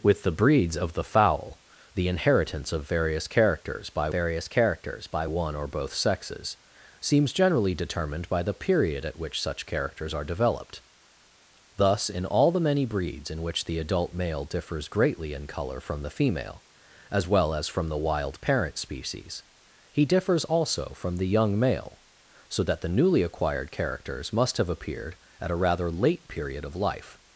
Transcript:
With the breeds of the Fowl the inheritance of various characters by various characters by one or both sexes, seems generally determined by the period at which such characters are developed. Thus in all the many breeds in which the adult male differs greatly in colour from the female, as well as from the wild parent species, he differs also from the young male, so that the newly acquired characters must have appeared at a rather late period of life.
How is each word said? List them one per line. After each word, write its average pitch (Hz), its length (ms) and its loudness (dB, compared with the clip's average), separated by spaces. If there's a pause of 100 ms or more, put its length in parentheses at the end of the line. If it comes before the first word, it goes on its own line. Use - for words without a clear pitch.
With 104 200 6
the 95 80 2
breeds 98 440 4
of 82 180 -2
the 82 100 -2
Fowl 92 580 4 (320)
the 90 140 0
inheritance 87 640 2
of 78 160 -4
various 80 400 0
characters - 640 2
by 76 200 -2
various 85 380 -2
characters - 600 0
by 82 180 -4
one 80 300 -2
or 71 140 -6
both 69 260 -6
sexes, - 640 -4 (420)
seems 143 340 2
generally 151 400 2
determined 82 560 -4
by 87 140 0
the 95 100 0
period 85 520 0
at 76 120 -8
which 80 240 -6
such - 240 -6
characters 78 480 -6
are 73 120 -4
developed. 87 560 -2 (960)
Thus 101 320 4
in 90 160 -2
all 135 260 4
the 180 100 0
many 143 240 2
breeds 82 460 -4
in 80 120 -4
which 82 200 -2
the 82 160 -2
adult 87 340 0
male 82 320 -2
differs 78 440 -6
greatly 98 440 0
in 71 140 -8
colour 65 320 -6
from 71 240 -6
the 73 80 -6
female, 71 540 -2 (440)
as 95 200 0
well 82 260 4
as 76 140 -2
from 85 180 -2
the 76 100 -2
wild 76 440 -2
parent 123 360 0
species, - 680 -10 (480)
he 147 120 4
differs 180 380 2
also 147 500 -2
from 90 220 -4
the 92 120 0
young 104 300 4
male, 113 440 0 (480)
so 95 160 0
that 82 160 0
the 85 80 -2
newly 131 340 4
acquired 73 480 -2
characters 67 640 -6
must 120 240 2
have 92 120 0
appeared 82 460 -6 (240)
at 85 120 -4
a 87 120 0
rather 87 300 2
late 131 340 0
period 73 380 -6
of 73 100 -10
life. - 440 -4 (160)